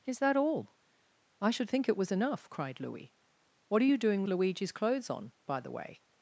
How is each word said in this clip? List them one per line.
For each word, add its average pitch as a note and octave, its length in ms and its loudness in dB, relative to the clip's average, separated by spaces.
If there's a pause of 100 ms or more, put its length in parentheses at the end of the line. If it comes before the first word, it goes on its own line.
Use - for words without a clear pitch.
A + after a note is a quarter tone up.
"Is B3+ 140 -4
that C#4 180 2
all? C#4 340 0 (680)
I G#3+ 120 4
should A#3 180 -2
think C4 180 2
it A3 80 4
was F#3+ 160 -2
enough," G#3 380 -2
cried C3 300 -8
Louis. B2 340 -10 (540)
"What G#3+ 160 4
are C4+ 80 6
you F3+ 80 6
doing G#3 300 2
Luigi's F#3 460 0
clothes A#3+ 360 -2
on, B2 220 -8 (140)
by C3+ 160 -4
the B2 100 -12
way? - 300 -12 (200)